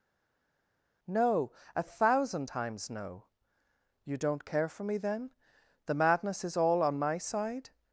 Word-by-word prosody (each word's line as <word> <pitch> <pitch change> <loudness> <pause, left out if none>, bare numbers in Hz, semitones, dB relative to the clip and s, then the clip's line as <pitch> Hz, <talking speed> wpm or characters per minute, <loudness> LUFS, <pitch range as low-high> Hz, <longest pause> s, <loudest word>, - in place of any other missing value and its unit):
"No; 225 +4 +3 0.2
a 170 - +1
thousand 220 - +2
times 115 -5 -5
no." 100 -5 -10 0.8
"You 140 0 -5
don't 150 0 -1
care 155 +1 0
for 200 - -12
me, 210 +1 -1
then? 215 +5 -4 0.5
The 150 - -1
madness 170 +6 +3
is 175 -1 -4
all 170 0 +5
on 145 -2 +2
my 150 +3 0
side?" 220 +7 -3
170 Hz, 135 wpm, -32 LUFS, 145-210 Hz, 0.8 s, all